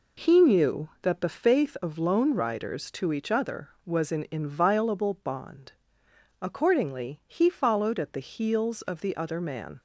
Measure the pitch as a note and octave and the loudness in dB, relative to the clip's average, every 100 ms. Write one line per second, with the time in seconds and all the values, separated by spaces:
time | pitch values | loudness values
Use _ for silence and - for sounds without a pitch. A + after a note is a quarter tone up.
0 | _ - - F4 E4+ F#3+ C#3+ - D#3 _ | _ -4 4 8 8 6 4 0 -8 _
1 | F#3 E3+ E3+ - A#3 C4+ D4 - E3+ D#3 | -4 -2 -4 0 4 4 2 -2 -6 -2
2 | E3 G3+ C#4 A3+ A#2 A2 G#2 A#2 - - | 0 2 2 0 -2 -4 -6 -8 -10 -4
3 | F3 D3 - A#3 A#3+ A#2+ - _ - E3+ | -2 -2 -2 -2 -2 -8 -12 _ -4 -2
4 | D#3 D#3+ - D#3 D3 D3 F3 G#3+ A3+ G3 | -2 -4 -4 -6 -6 0 2 2 0 -2
5 | G#3 F#3+ - C3 C3 C#3 C3+ _ _ _ | -2 -4 -6 -8 -10 -18 -20 _ _ _
6 | _ _ _ _ F#3+ - E4+ E4+ D#3 C3 | _ _ _ _ -10 -2 2 2 0 -6
7 | B2 D3 _ - F4 - B3 G#3+ G#3+ A3+ | -8 -10 _ 0 0 2 0 2 0 -2
8 | D3 C#3 - - A3 A3 A3+ A3+ - E3+ | -4 -6 -10 -6 -2 0 -2 -4 -8 -6
9 | G3+ - E3 E3 E3+ B2+ D2 D2+ | -6 -4 -6 -4 -6 -8 -10 -14